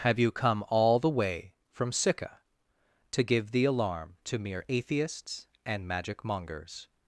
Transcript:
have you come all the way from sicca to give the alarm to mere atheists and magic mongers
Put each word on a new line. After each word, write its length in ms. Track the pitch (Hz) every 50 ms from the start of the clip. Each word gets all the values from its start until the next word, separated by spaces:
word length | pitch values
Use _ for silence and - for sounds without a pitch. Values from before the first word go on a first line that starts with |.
have 160 | - 120 113
you 140 | 117 120 117
come 340 | - - - 120 110 104 104
all 300 | - 113 110 110 113 117
the 140 | 123 143 160
way 420 | 151 123 104 95 87 80 - 95 _ _ _ _
from 220 | _ - 127 120
sicca 480 | - - - 196 175 - - - - - _ _ _ _ _ _ _ _ _ _ _ _ _ _
to 120 | - - 123
give 280 | - 123 117 107 107
the 140 | 117 123 127
alarm 500 | 139 135 123 110 95 87 82 80 82 90 _ _
to 160 | - 127 113
mere 260 | 101 101 95 90 -
atheists 840 | - 131 123 120 - 151 143 151 165 - - _ - - - - _ _ _ _
and 240 | 120 110 101 92 90
magic 340 | 90 90 92 - 104 - -
mongers 640 | 110 101 95 87 80 80 76 80 - - - - _ _ _ _